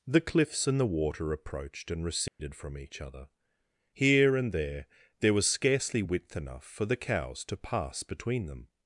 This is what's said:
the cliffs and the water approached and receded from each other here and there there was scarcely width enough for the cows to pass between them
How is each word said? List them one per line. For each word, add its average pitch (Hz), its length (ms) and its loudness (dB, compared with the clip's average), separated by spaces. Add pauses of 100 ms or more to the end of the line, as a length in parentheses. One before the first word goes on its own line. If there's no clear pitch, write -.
the 151 140 4
cliffs - 460 0
and 135 120 2
the 131 80 4
water 78 440 0
approached - 600 -8
and 82 120 -4
receded 80 520 -6
from 71 220 -10
each 69 240 -14
other 67 280 -14 (640)
here 139 440 6
and 123 160 0
there 71 340 -2 (320)
there 107 140 6
was 101 120 4
scarcely 131 580 2
width 90 360 -2
enough 67 280 -10
for - 200 -4
the 113 120 0
cows 67 480 -4
to - 120 -6
pass 82 460 -6
between 117 420 -4
them 65 220 -12 (180)